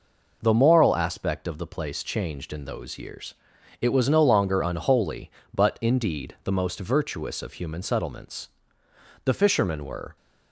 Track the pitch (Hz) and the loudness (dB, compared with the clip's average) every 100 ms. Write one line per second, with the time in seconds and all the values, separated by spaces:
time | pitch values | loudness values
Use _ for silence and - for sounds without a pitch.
0 | _ _ _ _ 113 110 143 170 127 87 | _ _ _ _ 2 4 6 6 6 4
1 | 85 - 87 78 - 78 82 - 78 71 | -2 -2 -4 -4 -6 -6 -8 -6 -6 -6
2 | - 113 87 71 - 76 67 60 60 - | -6 -4 -4 -6 -8 -10 -8 -10 -12 -12
3 | 53 50 - - _ _ _ _ 120 131 | -12 -12 -16 -18 _ _ _ _ 0 2
4 | 123 156 147 107 98 95 82 87 - 127 | 4 4 6 4 4 0 0 -2 2 2
5 | 90 60 - _ _ - 101 - 117 127 | 2 -6 -12 _ _ 0 0 2 -2 0
6 | 107 73 67 - - 95 90 - 92 139 | -2 -4 -8 -8 -4 -2 -2 -4 -2 0
7 | 143 85 69 - 64 - 85 80 - 117 | 0 -6 -6 -8 -10 -8 -8 -6 -2 -2
8 | 82 55 52 - - _ _ _ _ _ | -2 -8 -12 -14 -14 _ _ _ _ _
9 | - - - 127 202 - 98 76 69 53 | -20 -4 -2 2 2 2 0 -2 -6 -8
10 | 50 - _ _ _ | -10 -16 _ _ _